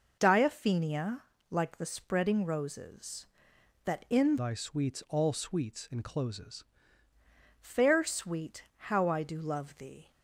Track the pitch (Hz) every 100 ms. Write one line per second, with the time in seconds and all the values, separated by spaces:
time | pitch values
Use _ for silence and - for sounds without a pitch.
0 | _ _ 196 196 285 - 214 180 160 151
1 | 175 262 _ _ _ 170 160 - 165 -
2 | _ 185 185 214 170 156 147 - 82 -
3 | - - - _ _ _ _ _ - 160
4 | - 240 285 294 120 113 - 147 139 -
5 | - 151 156 127 - 185 113 - - 120
6 | - 151 123 107 - - - _ _ _
7 | _ _ _ _ - _ - - 262 320
8 | 320 - 175 165 160 - - _ - 202
9 | 175 160 156 160 156 147 143 139 135 139
10 | - _